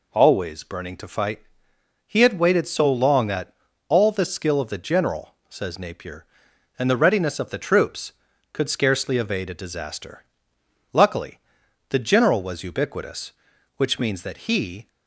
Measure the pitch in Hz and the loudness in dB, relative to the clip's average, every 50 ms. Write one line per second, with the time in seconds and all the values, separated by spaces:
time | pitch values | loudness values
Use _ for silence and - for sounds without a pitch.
0 | _ _ _ 107 127 151 135 101 90 82 78 78 - _ 98 90 90 90 101 - | _ _ _ 6 6 6 6 4 0 -6 -8 -12 -12 _ -8 -8 -6 -8 -10 -12
1 | - 98 - - 104 104 110 - _ _ _ _ _ _ _ _ _ _ _ _ | -14 -8 -4 -4 -4 -4 -4 -8 _ _ _ _ _ _ _ _ _ _ _ _
2 | _ _ - 208 233 240 208 170 170 175 185 175 156 - - - 151 143 131 120 | _ _ 2 4 4 4 4 2 2 2 2 2 -2 -2 0 2 2 2 4 4
3 | 123 143 147 131 113 104 98 92 90 _ _ _ _ _ _ _ _ _ 147 180 | 4 4 4 4 2 0 -2 -4 -6 _ _ _ _ _ _ _ _ _ 4 4
4 | 208 214 214 208 180 - - - - 156 147 143 131 107 104 90 87 - 160 185 | 4 4 2 0 -4 -4 -4 -4 -2 0 0 0 -2 -4 -6 -10 -4 -2 0 0
5 | 170 110 82 78 - - _ _ _ _ - - 104 92 - - 92 85 85 - | 0 0 -4 -6 -10 -14 _ _ _ _ -10 -8 -8 -8 -6 -8 -10 -12 -12 -12
6 | - 87 73 80 _ _ _ _ _ _ _ _ _ _ _ - 127 127 131 117 | -14 -14 -14 -14 _ _ _ _ _ _ _ _ _ _ _ -4 0 0 2 4
7 | 147 180 208 196 170 147 - - 123 - - 98 - - 190 202 147 - - - | 4 4 4 2 0 -2 -2 -4 -6 -6 -8 -10 -2 2 2 2 2 2 -4 -12
8 | - - _ _ _ _ _ _ _ _ - - 147 139 - - 143 135 135 - | -14 -14 _ _ _ _ _ _ _ _ -6 -6 -4 -4 -2 0 2 2 2 0
9 | - - 131 123 113 98 101 95 95 87 87 - 98 87 85 85 78 78 - - | 0 -2 -2 -2 -2 -2 -4 -4 -4 -6 -8 -10 -10 -10 -8 -8 -8 -8 -10 -12
10 | - 80 - - _ _ _ _ _ _ _ _ _ _ _ _ _ _ - 143 | -14 -16 -18 -20 _ _ _ _ _ _ _ _ _ _ _ _ _ _ 4 4
11 | 185 185 - - 76 67 - _ _ _ _ _ _ _ _ _ _ _ - 127 | 4 4 4 -6 -6 -6 -12 _ _ _ _ _ _ _ _ _ _ _ -2 -2
12 | 110 - 190 220 247 202 127 101 90 92 90 85 - 90 82 - 147 151 - 90 | 2 4 4 4 4 4 2 0 -2 -6 -8 -8 -8 -6 -4 -4 -4 -4 -4 -10
13 | - - - - - - _ _ _ _ _ _ _ _ _ _ 135 127 - - | -10 -8 -12 -14 -14 -14 _ _ _ _ _ _ _ _ _ _ -2 -2 0 -2
14 | 127 113 101 87 - 98 - - - - 233 202 117 90 87 104 - _ _ _ | -2 -4 -4 -4 -8 -10 -12 -10 -4 -2 -2 -2 -2 -4 -10 -14 -16 _ _ _
15 | _ | _